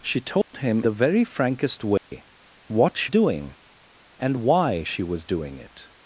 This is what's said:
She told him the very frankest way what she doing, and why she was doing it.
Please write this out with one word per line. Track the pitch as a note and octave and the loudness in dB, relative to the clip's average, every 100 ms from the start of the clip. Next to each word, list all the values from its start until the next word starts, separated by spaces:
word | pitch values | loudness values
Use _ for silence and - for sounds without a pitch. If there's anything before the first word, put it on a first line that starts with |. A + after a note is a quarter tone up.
She | - C3+ | -4 -4
told | - F#3+ - - | -2 -2 -2 -4
him | C3 A2 | 0 2
the | A#2 | 0
very | G#2+ C3 G#3 | 2 2 2
frankest | A#3 - B2+ B2+ C#3+ - | 0 0 0 0 -2 -2
way | G#2+ G2+ - - - - - - - | 0 0 -2 -18 -18 -20 -20 -20 -2
what | A2 D3+ - | 2 2 2
she | - | 0
doing, | G#3+ G3 D#2 C#2 C2 - - - - - - | 2 2 0 -8 -16 -20 -20 -20 -20 -20 -6
and | C3 C3 | -2 0
why | A2+ F3 D#3 F2 | 2 4 2 0
she | E2 - | -4 -4
was | F2 F2 - | -4 -4 -2
doing | F2 C#2+ C2+ | -4 -4 -12
it. | - - - - | -18 -20 -20 -20